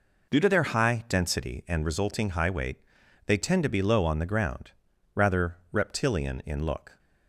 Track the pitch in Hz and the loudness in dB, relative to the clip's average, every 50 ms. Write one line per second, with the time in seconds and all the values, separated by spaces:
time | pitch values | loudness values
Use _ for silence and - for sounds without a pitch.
0 | _ _ _ _ _ _ - 147 180 202 196 180 139 - - 113 113 120 120 113 | _ _ _ _ _ _ 2 2 4 4 4 4 2 2 2 2 2 2 2 -2
1 | 113 - - 92 87 - - - - 62 60 - - - 87 78 76 82 76 101 | -2 0 2 2 2 2 -2 -4 -4 -6 -10 -10 -6 -2 -2 -2 0 -2 -2 -2
2 | 101 104 - - 110 101 82 85 82 90 95 80 64 65 82 _ _ _ _ _ | -2 -2 -2 -2 -4 -2 -2 -2 -2 -2 -2 -2 -4 -6 -6 _ _ _ _ _
3 | _ _ _ _ _ - 104 101 - - 180 185 156 127 117 98 95 101 117 110 | _ _ _ _ _ 0 0 0 2 0 0 0 0 0 0 0 2 4 2 4
4 | 85 80 78 78 82 90 104 110 107 73 - - - - _ _ _ _ _ _ | 2 2 0 -2 -2 -2 -2 -2 -2 -2 -4 -8 -14 -18 _ _ _ _ _ _
5 | _ _ _ 107 101 101 92 90 87 85 85 - _ _ - 107 98 - - - | _ _ _ 2 2 4 4 2 0 -2 -4 -10 _ _ -2 -2 -2 -2 -4 -2
6 | - 139 110 80 69 67 65 67 - - 76 73 80 78 69 - _ - - _ | -2 0 0 0 -2 -4 -6 -6 -6 -6 -4 -4 -2 -4 -4 -6 _ -20 -20 _
7 | _ _ _ _ _ | _ _ _ _ _